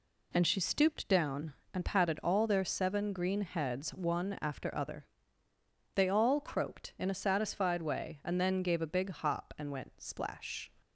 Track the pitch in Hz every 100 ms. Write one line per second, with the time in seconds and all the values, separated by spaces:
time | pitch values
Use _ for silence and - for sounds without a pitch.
0 | _ _ _ - 175 - - - 302 -
1 | - 185 147 139 160 - _ 185 170 202
2 | 170 156 170 196 220 196 190 - 185 202
3 | 208 180 180 202 196 170 139 123 156 -
4 | 170 170 185 - 151 - 170 151 143 160
5 | - _ _ _ _ _ _ _ _ -
6 | 185 202 233 285 - - 143 - - -
7 | 185 196 202 196 214 - 185 175 156 127
8 | 123 147 - 180 185 190 175 170 160 180
9 | 190 - 151 135 - - 147 139 - _
10 | - - - - - - - _ _